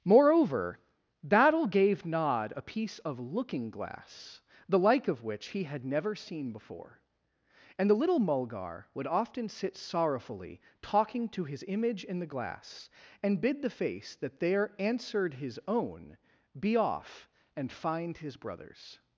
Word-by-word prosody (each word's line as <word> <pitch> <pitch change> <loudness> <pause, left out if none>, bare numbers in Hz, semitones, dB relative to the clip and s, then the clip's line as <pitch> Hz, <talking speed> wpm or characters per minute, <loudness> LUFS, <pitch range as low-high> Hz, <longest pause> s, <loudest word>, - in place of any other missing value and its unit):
Moreover, 275 - +7 0.4
Battle 295 - +7
gave 195 -1 +4
Nod 155 -10 0
a - - -7
piece 220 -2 -6
of 150 -6 -6
looking 125 - -4
glass, 105 - -12 0.3
the 195 +1 +5
like 230 +6 +5
of 150 -12 -1
which 105 -1 -7
he 195 -2 -4
had 145 -3 -8
never 155 +11 -1
seen 170 - -8
before. 110 -1 -15 0.8
And 190 +2 +3
the 210 +1 +7
little 345 +3 +4
Mulgar 120 - -2
would 135 0 -5
often 230 - -1
sit 190 -1 -6
sorrowfully 130 - -3 0.2
talking 220 +3 +1
to 195 -3 -5
his 140 -4 -9
image 215 +1 -1
in 185 -2 -5
the 175 - -4
glass, 135 -7 -9 0.3
and 200 -1 +1
bid 270 +5 +1
the 250 - 0
face - - -5
that - - -8
there 200 +4 +2
answered 210 - -1
his 130 -4 -8
own 230 +4 -3 0.4
be 215 +4 +2
off 220 - -2 0.3
and 135 -4 -5
find 165 0 -4
his 145 -5 -10
brothers. - - -13
190 Hz, 150 wpm, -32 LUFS, 140-220 Hz, 0.8 s, Moreover